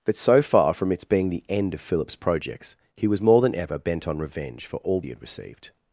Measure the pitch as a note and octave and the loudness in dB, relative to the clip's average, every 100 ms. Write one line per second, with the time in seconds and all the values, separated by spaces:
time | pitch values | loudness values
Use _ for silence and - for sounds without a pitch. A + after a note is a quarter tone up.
0 | - G#2 - C3 D3 A2 D2 F2 F#2 F2+ | 0 2 4 4 6 4 4 0 -2 -2
1 | - G2 F#2+ E2+ - G2+ G2 D#2 - E2+ | 0 0 0 -4 -4 -2 -2 -4 -4 -2
2 | - - - E2 B1 A#1 - - _ - | -2 -4 -2 -2 -4 -12 -14 -16 _ -4
3 | G#2+ G2+ A2 A#2 B2+ - F2 D2 E2+ E2+ | -2 2 6 6 6 0 -4 -4 -2 -2
4 | E2+ D2+ D2+ - C#2 A#1+ - - - F#2 | -4 -6 -6 -8 -10 -12 -12 -8 -2 -2
5 | C#2 A1+ - - G1+ A#1 - _ _ | -4 -12 -12 -12 -14 -16 -20 _ _